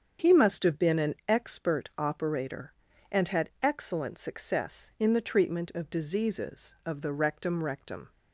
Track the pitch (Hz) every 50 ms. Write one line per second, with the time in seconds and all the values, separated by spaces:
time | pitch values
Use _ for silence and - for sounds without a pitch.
0 | _ _ _ - - 339 370 320 233 196 - - - 175 151 - 175 165 160 160
1 | 151 151 - _ _ - 214 240 - - - - _ 175 160 143 - - _ -
2 | 151 147 151 - 160 156 151 135 131 135 - - - - _ _ _ _ _ _
3 | _ _ - 202 185 - 202 170 160 - _ _ - 285 294 - - - 180 165
4 | 143 113 - - - - - - - - 196 147 98 - - - - - _ _
5 | 220 214 226 233 220 - - 214 180 - 170 170 170 - - 165 160 - - 165
6 | 156 147 175 214 226 226 196 - 101 - - - - - - _ _ 165 156 143
7 | 151 151 143 147 151 151 - _ - 180 175 170 160 147 135 - _ - 92 90
8 | - - _ _ _ _